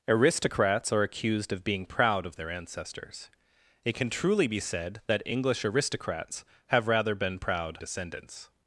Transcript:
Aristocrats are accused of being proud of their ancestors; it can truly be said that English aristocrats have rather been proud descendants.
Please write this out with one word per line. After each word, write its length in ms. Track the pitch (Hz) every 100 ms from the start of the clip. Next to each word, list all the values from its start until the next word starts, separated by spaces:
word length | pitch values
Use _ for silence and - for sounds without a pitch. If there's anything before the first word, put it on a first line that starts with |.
| -
Aristocrats 840 | 110 143 - - - 101 104 -
are 120 | 107
accused 500 | 101 - 113 107 101
of 100 | 98
being 220 | 107 98
proud 400 | 90 - 120 101
of 100 | 87
their 140 | - 82
ancestors; 800 | 87 82 - 78 - - - - _ _ _ _ _
it 80 | 120
can 160 | - 120
truly 380 | - 175 208 135
be 120 | 104
said 420 | - 90 87 104 -
that 140 | 104
English 380 | - 120 131 120
aristocrats 800 | 107 120 - 110 - 80 - - - _ _
have 200 | 123 110
rather 280 | 113 107
been 220 | 101 98 92
proud 400 | - 90 82 80
descendants. 760 | 82 - 87 - - - - _